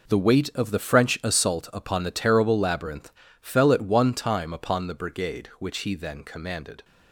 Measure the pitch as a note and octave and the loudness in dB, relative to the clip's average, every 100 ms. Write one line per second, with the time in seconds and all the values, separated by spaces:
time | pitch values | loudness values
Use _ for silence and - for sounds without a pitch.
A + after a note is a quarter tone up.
0 | _ G#2 F#2+ C3+ C#3+ - G2+ G2 - B2 | _ 2 4 4 2 -4 -2 -4 4 4
1 | B2 - A2+ - G2 E2+ - G2+ - F#2 | 4 -2 0 0 0 -2 -6 -12 -4 -2
2 | F2 - A2+ A2+ A2 G#2+ F#2 E2+ E2 D2 | -2 -2 4 4 4 2 0 -2 -6 -10
3 | - _ _ _ - B2+ C#3+ C3 G2 A2 | -14 _ _ _ -2 4 6 4 4 4
4 | B2 A#2+ A#2 G#2 E2 E2 - F#2 F2+ E2 | 4 0 -2 -4 -4 -10 -4 -4 -4 -8
5 | F2 - F2+ B1+ - - F#2 - G2+ F2+ | -10 -6 -6 -6 -14 -10 -10 -6 -6 -6
6 | E2 D2 - E2 E2+ F2 D#2 D#2+ _ _ | -8 -10 -14 -12 -8 -8 -12 -18 _ _
7 | _ | _